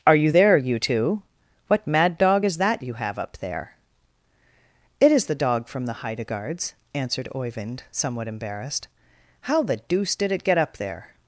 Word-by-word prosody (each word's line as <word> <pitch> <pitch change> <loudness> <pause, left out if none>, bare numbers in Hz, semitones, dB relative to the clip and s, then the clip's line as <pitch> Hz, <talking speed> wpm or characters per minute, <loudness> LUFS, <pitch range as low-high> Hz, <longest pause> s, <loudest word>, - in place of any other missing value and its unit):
"Are 155 - +10
you 155 0 +4
there, 190 +5 +8
you 125 -4 0
two? 120 - 0 0.5
What 210 +1 +2
mad 165 +3 +3
dog 195 +3 +4
is 190 -5 +1
that 200 - +1
you 125 -2 -7
have 105 -3 -5
up - - -7
there?" - - -8 1.2
"It 290 +2 +9
is 280 -5 +4
the 155 - -1
dog 120 -5 0
from 125 0 -6
the 115 - -4
Heidegards," 115 - -6 0.2
answered 130 -2 -3
Oyvind, 120 -1 -7
somewhat 120 -5 -3
embarrassed. 110 +4 -6 0.5
"How 315 +4 +1
the 115 - -2
deuce 180 - 0
did 200 -1 -1
it 190 - -3
get 185 -3 +4
up 155 - 0
there?" 100 -1 -8
140 Hz, 175 wpm, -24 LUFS, 115-190 Hz, 1.2 s, Are